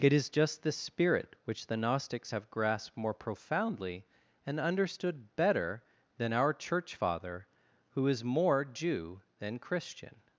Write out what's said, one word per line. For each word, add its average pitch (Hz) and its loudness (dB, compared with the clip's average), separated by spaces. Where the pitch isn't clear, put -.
It 139 6
is 147 2
just - 2
this 151 -2
spirit - 0
which - -6
the 110 0
Gnostics 120 -2
have 104 -6
grasped 107 0
more 110 -2
profoundly 104 -4
and 147 -4
understood 175 -2
better 117 2
than 117 0
our 135 4
Church - -4
Father, 90 -2
who 135 2
is 120 0
more 143 4
Jew 117 -4
than 113 -6
Christian. - -6